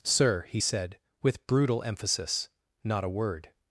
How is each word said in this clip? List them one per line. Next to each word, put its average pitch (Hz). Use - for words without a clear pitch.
Sir," 110
he -
said, 92
with -
brutal 127
emphasis," -
not 104
a 92
word. 95